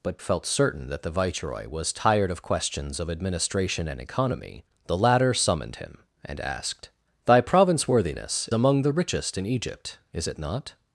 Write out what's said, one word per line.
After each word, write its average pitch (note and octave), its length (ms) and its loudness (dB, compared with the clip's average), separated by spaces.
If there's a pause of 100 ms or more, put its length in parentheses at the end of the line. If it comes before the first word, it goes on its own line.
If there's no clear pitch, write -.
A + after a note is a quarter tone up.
But F#2 160 -4
felt - 260 -2
certain F#2 420 -2
that C#2 140 -6
the F2 80 -4
viceroy D#2+ 580 -2
was D#2+ 240 -4
tired G#2 400 2
of E2+ 100 -6
questions D2+ 580 -4
of E2 100 -4
administration F2+ 760 -2
and C#2 120 -6
economy, B1 640 -4 (240)
the F2 100 0
latter B2 360 6
summoned B1+ 420 0
him, - 240 -14 (240)
and D2 160 -8
asked, - 500 -8 (360)
"Thy B2 160 10
province, F3+ 460 4
worthiness, E2 640 0
among C3+ 300 4
the C#3+ 100 2
richest D3+ 440 -2
in F#2+ 100 -4
Egypt, - 520 -6 (140)
is E2+ 140 -4
it - 120 -6
not?" E2 360 -6 (200)